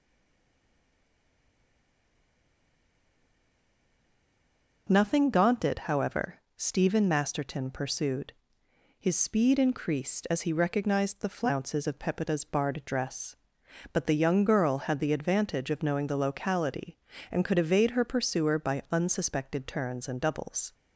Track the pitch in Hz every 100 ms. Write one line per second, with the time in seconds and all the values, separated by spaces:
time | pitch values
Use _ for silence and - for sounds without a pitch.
0 | _ _ _ _ _ _ _ _ _ _
1 | _ _ _ _ _ _ _ _ _ _
2 | _ _ _ _ _ _ _ _ _ _
3 | _ _ _ _ _ _ _ _ _ _
4 | _ _ _ _ _ _ _ _ - 196
5 | 208 294 285 185 214 247 147 - - 147
6 | 131 - - - _ - - - 185 220
7 | 202 151 143 - 139 147 131 - 139 -
8 | 143 131 - _ _ _ _ _ _ _
9 | 185 - - 214 240 269 262 254 - 143
10 | 127 - - 170 175 160 175 208 202 196
11 | 196 - 196 - - 135 131 151 147 -
12 | - - 160 151 - 147 143 139 - 135
13 | 127 - - - _ _ _ - - 170
14 | - 151 160 185 202 214 160 135 - 143
15 | 147 147 147 196 208 135 135 151 151 143
16 | 143 143 139 - 196 185 151 - - -
17 | _ - - - 180 180 160 190 226 247
18 | 240 247 - 175 151 151 135 139 - 165
19 | 175 - - 139 - 139 131 160 127 123
20 | 123 127 156 - - - - _ _